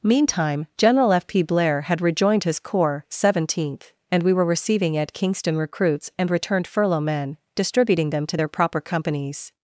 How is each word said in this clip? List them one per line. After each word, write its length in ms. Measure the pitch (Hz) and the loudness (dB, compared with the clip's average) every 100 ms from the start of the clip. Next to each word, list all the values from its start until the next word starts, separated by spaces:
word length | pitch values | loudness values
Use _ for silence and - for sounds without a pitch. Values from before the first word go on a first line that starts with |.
Meantime, 600 | 208 254 294 - 156 147 151 - | 4 4 2 0 -2 -2 -8 2
General 340 | 220 262 240 | 4 6 4
F 140 | 180 - | 2 2
P 160 | 196 | -2
Blair 380 | 165 170 170 143 | 2 2 2 0
had 200 | 151 170 | -2 0
rejoined 420 | 175 160 196 214 | 0 2 2 2
his 160 | 175 156 | 0 -4
corps 460 | - 196 156 143 - | -4 0 0 -2 -8
(Seventeenth), 840 | - 202 202 160 - 151 135 - _ _ | 0 2 2 -2 -2 -4 -6 -16 _ _
and 140 | 180 | 0
we 100 | 175 | 2
were 100 | 185 | 2
receiving 540 | 170 170 - 214 170 156 | 2 0 0 0 0 -2
at 160 | 151 | -4
Kingston 460 | - 185 196 - 160 | -2 -4 -2 -2 -2
recruits 520 | 156 - 185 147 - - | -4 0 0 0 -6 -4
and 120 | 180 | -2
returned 360 | 175 - 190 175 | -2 0 -2 -2
furlough 360 | - 208 160 | 0 0 0
men, 340 | 151 151 139 151 _ | 0 -2 -4 -10 _
distributing 560 | - 190 247 240 170 151 | -4 -2 0 2 2 2
them 160 | 147 147 | -2 -2
to 120 | 160 | -2
their 120 | 156 | -4
proper 320 | - 170 156 | 0 -2 -2
companies. 720 | - 165 160 147 139 143 - _ _ | -4 -4 -2 -4 -6 -10 -16 _ _